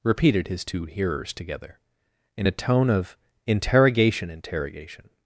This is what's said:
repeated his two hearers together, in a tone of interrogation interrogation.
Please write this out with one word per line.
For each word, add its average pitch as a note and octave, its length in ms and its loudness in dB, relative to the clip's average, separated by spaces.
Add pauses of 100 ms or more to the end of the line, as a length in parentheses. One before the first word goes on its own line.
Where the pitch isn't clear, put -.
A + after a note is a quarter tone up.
repeated A2+ 440 2
his F2+ 180 -8
two E2+ 220 -8
hearers E2+ 480 -6
together, - 480 -12 (560)
in F#2+ 100 -2
a F#2+ 60 4
tone B2+ 400 2
of F#2+ 260 0 (300)
interrogation A2+ 800 4
interrogation. D#2 800 -10 (160)